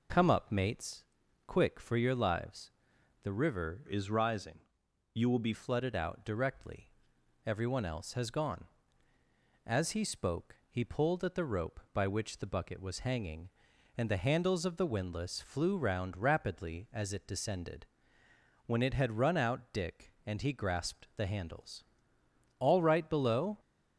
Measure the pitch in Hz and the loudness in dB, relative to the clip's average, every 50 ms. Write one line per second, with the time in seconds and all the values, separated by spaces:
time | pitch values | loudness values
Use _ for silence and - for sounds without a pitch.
0 | _ _ - 175 185 170 113 90 - - 107 98 92 104 123 - - - - - | _ _ 4 6 6 6 6 4 2 0 0 2 2 2 0 -4 -10 -12 -12 -12
1 | - _ _ _ _ _ _ _ _ - - 185 156 92 - - - - 117 120 | -18 _ _ _ _ _ _ _ _ 0 2 4 4 4 2 -6 -6 -2 0 2
2 | 117 127 131 123 113 92 85 - - - - - - - _ _ _ _ _ _ | 2 2 2 2 2 2 2 0 -2 -8 -14 -16 -18 -18 _ _ _ _ _ _
3 | _ _ _ _ _ 101 95 107 147 170 117 90 82 80 87 110 147 - 98 104 | _ _ _ _ _ -4 -2 0 0 0 0 -2 -4 -4 -6 -8 -8 -4 -4 -4
4 | 95 98 107 110 110 117 113 101 - 80 80 - _ _ _ _ _ _ _ _ | -2 0 0 2 2 2 0 -2 -6 -10 -16 -18 _ _ _ _ _ _ _ _
5 | _ _ _ 113 117 123 123 120 110 117 104 - - - 123 120 123 127 113 92 | _ _ _ 0 2 2 2 2 2 0 -2 -4 -4 -2 -2 -2 -2 -2 -2 -2
6 | 80 87 - - - - 107 110 131 135 - - - 50 50 - - _ _ _ | -2 -2 -4 -8 -8 -6 -2 -2 -2 -2 -4 -6 -14 -14 -14 -14 -18 _ _ _
7 | _ _ _ _ _ _ _ _ _ 113 107 101 117 120 131 131 104 85 78 82 | _ _ _ _ _ _ _ _ _ -4 -2 0 0 0 0 0 -2 -2 -4 -6
8 | - - - 123 120 113 - 147 156 139 92 - 82 - _ _ _ _ _ _ | -8 -6 -4 -4 -4 -2 -2 -2 -2 -2 -4 -6 -10 -20 _ _ _ _ _ _
9 | _ _ _ _ _ _ _ _ _ _ _ _ _ 110 117 135 165 - - 214 | _ _ _ _ _ _ _ _ _ _ _ _ _ 0 0 0 0 0 -2 -2
10 | 214 - - - - 92 85 - - _ - _ _ _ _ 127 117 - - - | -2 -2 -4 -2 -2 -2 -2 -2 -6 _ -20 _ _ _ _ -4 -4 -2 0 2
11 | 151 165 180 175 - 180 - - 170 139 104 90 80 - _ - - _ _ 107 | 2 2 2 0 -2 -4 -2 -2 -2 0 0 0 -2 -2 _ -14 -20 _ _ 0
12 | 98 98 98 110 110 - - - - 98 - 92 85 - 92 85 95 95 90 - | 0 2 0 -2 -4 -4 -8 -10 -8 -4 -4 -4 -4 -4 -10 -10 -8 -8 -8 -6
13 | - 127 131 120 104 82 78 80 85 92 _ _ _ _ _ _ _ _ _ - | -4 -4 -2 -2 -4 -6 -8 -10 -14 -16 _ _ _ _ _ _ _ _ _ -4
14 | 117 107 104 90 82 135 151 165 175 185 190 175 160 185 170 - 190 156 110 98 | 0 0 0 2 4 2 2 4 4 2 0 2 0 -4 0 0 0 0 0 0
15 | 92 90 85 80 87 92 - - - - - 135 156 185 202 185 135 101 92 92 | -2 -2 -4 -4 -6 -4 -6 -8 -10 -6 -2 0 2 2 2 2 2 2 2 2
16 | 92 92 90 90 104 135 156 156 - 104 87 - 92 82 82 85 107 _ - 113 | -2 -4 -4 0 2 2 2 4 2 -2 -4 -4 -8 -8 -8 -8 -10 _ -6 -6
17 | 104 95 101 95 _ - 104 - - - 101 90 85 - - - - _ _ _ | -4 -4 -4 -6 _ -6 -8 -6 -4 -4 -4 -4 -6 -8 -10 -14 -18 _ _ _
18 | _ _ _ _ _ _ - _ _ _ _ _ _ - 117 117 123 135 131 123 | _ _ _ _ _ _ -20 _ _ _ _ _ _ 0 2 2 2 2 2 2
19 | 135 117 110 107 127 151 180 175 123 117 127 123 - _ - 107 87 82 - _ | 2 2 2 2 2 4 4 4 2 2 0 -2 -8 _ -4 -2 -2 -2 -6 _
20 | - - _ _ _ 104 107 104 - 143 139 - 107 92 87 87 - - - _ | -20 -20 _ _ _ -4 -4 -2 -2 -4 -2 0 0 0 0 0 -2 -6 -10 _
21 | - _ _ - 107 92 107 101 87 80 85 - - - - - _ _ _ _ | -20 _ _ -4 -2 -2 -2 -2 -4 -6 -10 -12 -14 -16 -18 -18 _ _ _ _
22 | _ _ _ _ _ _ _ _ _ _ _ _ 131 139 175 185 165 160 156 175 | _ _ _ _ _ _ _ _ _ _ _ _ 4 4 6 6 6 6 6 4
23 | 165 - 160 147 135 117 113 123 165 208 214 - _ _ _ _ _ _ _ | 4 2 0 2 4 4 4 4 2 -2 -4 -8 _ _ _ _ _ _ _